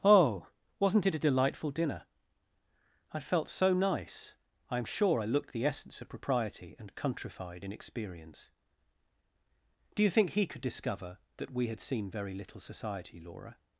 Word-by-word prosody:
Oh! 170 - +8 0.3
wasn't 195 0 +5
it 195 - +4
a - - -2
delightful 140 +1 +3
dinner? 160 0 -1 1.1
I 155 - -3
felt 160 +2 0
so 190 0 +4
nice. 190 +1 -1 0.3
I 125 - -1
am 120 - -1
sure 185 - +3
I 110 - -1
looked 140 +5 0
the 120 +4 -1
essence 145 -2 -2
of - - -11
propriety - - -2
and - - -13
countrified 90 +1 -5
inexperience. 95 -5 -8 1.4
Do 210 - +2
you 205 - +7
think 200 0 +5
he 205 -1 +3
could 150 - -11
discover 100 -7 -4 0.2
that - - -7
we 125 -1 0
had 115 0 -6
seen 105 -7 -2
very 100 -2 -5
little 100 +2 -10
society, 85 - -7
Laura?" 85 0 -13
130 Hz, 155 wpm, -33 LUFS, -, 1.4 s, Oh